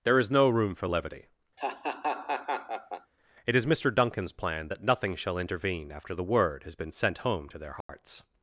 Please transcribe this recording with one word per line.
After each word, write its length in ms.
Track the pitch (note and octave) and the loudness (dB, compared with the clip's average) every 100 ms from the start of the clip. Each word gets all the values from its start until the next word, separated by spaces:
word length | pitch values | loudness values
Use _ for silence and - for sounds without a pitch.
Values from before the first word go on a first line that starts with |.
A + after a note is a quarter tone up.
There 160 | A#2 C3 | 6 4
is 120 | G#2+ | 6
no 180 | C#3 C3+ | 6 6
room 240 | A#2 G#2 | 6 2
for 140 | F2+ F2+ | 0 0
levity. 400 | E2+ D#2 - - _ _ _ C3 - D3 - D3+ B2+ - C3+ - C3 - A2+ - F2+ _ _ _ - - | 0 -2 -12 -18 _ _ _ -8 -6 -8 -4 -4 -4 -4 -6 -2 -6 -4 -10 -8 -12 _ _ _ -6 2
It 100 | B2 | 2
is 100 | A#2+ | 4
Mister 240 | D#3+ C#3 | 2 4
Duncan's 440 | A#2 A#2+ - F2 | 4 2 0 -6
plan 340 | - F2+ D#2+ D#2 | -4 -4 -4 -6
that 140 | - | -2
nothing 320 | A2 B2+ G2+ | 0 2 0
shall 220 | F2 - F2+ | -2 -4 -2
intervene 540 | F2 F2+ F#2+ F2 D2 | -4 -2 -2 -4 -8
after 240 | D2 - | -14 -8
the 80 | F2+ | -6
Word 400 | F2+ A#2 F2+ D2 | 2 4 4 0
has 120 | F2+ | -12
been 160 | - D#2+ | -10 -8
sent 280 | - G#2+ E2+ | -2 -2 0
home 300 | B2+ F#2 C#2+ | -4 -4 -6
to 100 | D#2+ | -12
their 160 | D2+ | -12
hearts. 500 | C2+ - - - - _ _ | -12 -14 -14 -14 -14 _ _